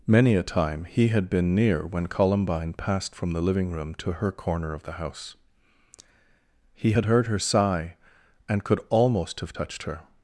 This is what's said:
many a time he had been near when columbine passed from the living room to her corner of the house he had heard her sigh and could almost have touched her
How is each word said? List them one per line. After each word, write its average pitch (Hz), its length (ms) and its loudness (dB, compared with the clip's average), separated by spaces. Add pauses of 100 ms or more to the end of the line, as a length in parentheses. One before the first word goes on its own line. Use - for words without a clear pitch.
many 117 280 6
a 90 80 2
time 80 420 -2
he 117 240 2
had 104 200 0
been 90 240 2
near 95 320 2
when 87 220 -4
columbine 90 680 0
passed - 400 -4
from 87 200 -4
the 82 80 -2
living 92 300 0
room 80 240 -8
to - 180 -6
her 98 180 -4
corner 82 420 -4
of 78 100 -12
the 80 100 -10
house - 420 -10 (1400)
he 113 200 2
had 104 160 2
heard 117 220 4
her 107 120 -2
sigh 90 560 0 (520)
and 101 160 -2
could 104 160 2 (100)
almost 110 500 2
have - 160 -10
touched - 320 -8
her 78 200 -10 (180)